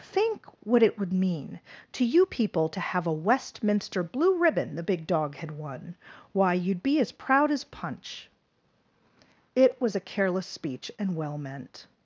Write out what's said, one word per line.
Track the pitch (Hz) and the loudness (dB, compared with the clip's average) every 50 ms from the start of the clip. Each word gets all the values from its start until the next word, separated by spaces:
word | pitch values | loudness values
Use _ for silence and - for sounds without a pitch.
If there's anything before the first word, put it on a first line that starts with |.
Think | - - - 381 440 453 427 - - - - _ | -20 -2 0 2 2 2 0 -4 -10 -20 -20 _
what | - 208 240 240 | -2 2 4 6
it | 226 - - | 6 4 4
would | - 202 175 185 | 0 -4 0 0
mean | 185 190 185 170 151 - - - 170 _ - - - - _ - | 2 2 2 0 -2 -6 -10 -12 -14 _ -20 -20 -20 -20 _ -2
to | - 254 | 0 0
you | 233 262 339 381 | 4 6 4 4
people | - - - 220 196 - 165 160 160 | 4 2 -2 -2 0 2 0 0 0
to | - 196 | -2 -4
have | 160 - - 180 165 | -6 -4 -4 -2 -2
a | 175 156 | -2 -2
Westminster | 156 156 202 254 262 - - - - - 208 208 208 - - - 196 | 0 2 2 2 2 0 -10 -10 -2 0 0 0 0 -2 -2 -4 -4
blue | - 262 - 254 320 381 381 | -4 -4 -2 2 2 2 4
ribbon | 339 349 330 220 175 - 151 151 | 4 2 2 2 2 -4 -2 -6
the | 165 170 | -6 -2
big | - 185 165 160 | -2 -2 -2 0
dog | 160 180 156 156 143 143 | -2 0 0 0 -2 -6
had | - - 147 | -8 -10 -10
won! | 151 147 151 147 131 139 - 170 170 _ - - - - - _ _ | -8 -10 -8 -10 -10 -10 -10 -14 -16 _ -20 -20 -20 -20 -20 _ _
Why, | 190 196 185 175 | 2 2 2 2
you'd | 185 175 185 196 180 | 0 0 0 -2 0
be | - 269 285 311 | 0 0 2 2
as | 247 - | 2 0
proud | - - - - 262 277 294 285 | -2 -12 -2 2 2 4 4 2
as | 302 262 - | 2 -2 -4
Punch!" | _ - - - 165 - - - - - - - _ _ _ _ _ _ _ _ _ _ _ _ _ _ _ _ _ _ _ _ _ _ _ _ _ _ | _ -12 -10 -8 -8 -8 -8 -12 -14 -14 -16 -18 _ _ _ _ _ _ _ _ _ _ _ _ _ _ _ _ _ _ _ _ _ _ _ _ _ _
It | 254 262 254 - _ | 6 6 6 6 _
was | 262 220 180 | -2 0 0
a | 190 - | -2 -6
careless | - - - 196 185 175 185 180 | -4 -2 0 0 2 2 -2 -4
speech | - - - - 151 127 127 - - - | -6 -12 -6 -6 -6 -6 -6 -10 -14 -8
and | - 208 190 175 | -4 -4 -2 -2
well | 160 156 147 147 | -2 -4 -4 -4
meant. | 147 143 135 135 143 - - - - - _ _ _ _ | -6 -8 -8 -10 -12 -12 -14 -18 -20 -20 _ _ _ _